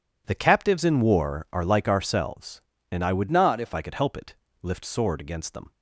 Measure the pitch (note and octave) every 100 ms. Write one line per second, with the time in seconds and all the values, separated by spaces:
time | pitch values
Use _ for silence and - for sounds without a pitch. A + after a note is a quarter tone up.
0 | _ _ - - - B3 - F3+ E3 C#3+
1 | A2+ F#2 C#2+ C#2+ - F2+ F2 G#2+ - G2
2 | - G#2 C2+ - - - _ _ _ F2+
3 | F2+ F#2+ G2+ F3 F#3 A#2 A2+ E2+ - -
4 | C#3+ - - - _ _ F2+ F2 - -
5 | A2 D#2 D2 E2 - - - _